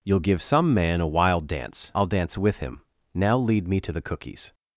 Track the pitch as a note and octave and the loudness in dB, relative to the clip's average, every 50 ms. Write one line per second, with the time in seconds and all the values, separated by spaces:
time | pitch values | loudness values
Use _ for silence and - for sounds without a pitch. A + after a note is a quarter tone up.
0 | _ G2 G2 F#2+ D#2+ G2+ G2 E2+ - - C#3 D3+ F3 E3 B2+ F#2+ E2+ E2 E2+ E2+ | _ 2 0 2 4 2 0 0 2 2 2 2 4 4 4 4 2 2 2 0
1 | E2+ D#2 D2+ E2+ F2 F#2 F2+ E2+ D#2 D2 E2+ C#2 A#1+ - - - - - _ G2+ | 0 0 2 4 4 4 2 0 -2 -4 -6 -6 -6 -8 -8 -10 -10 -4 _ -2
2 | G2+ F2 G2+ F#2+ F2+ F2+ - G2 F#2+ G#2 G2 - D2+ B1+ B1 - _ _ _ _ | 0 0 0 -2 -2 -2 -4 0 0 0 0 0 -8 -10 -10 -12 _ _ _ _
3 | _ _ _ F2 G2 G#2 A#2 C3 B2+ A2 A2 G#2 F2 F2 F#2+ F#2+ - - D#2 E2 | _ _ _ 0 2 2 2 2 2 2 2 0 0 0 -2 -2 -2 -4 -8 -8
4 | - - F2 - - A#1+ - - - - _ _ _ _ _ | -6 -6 -8 -8 -8 -12 -10 -10 -10 -10 _ _ _ _ _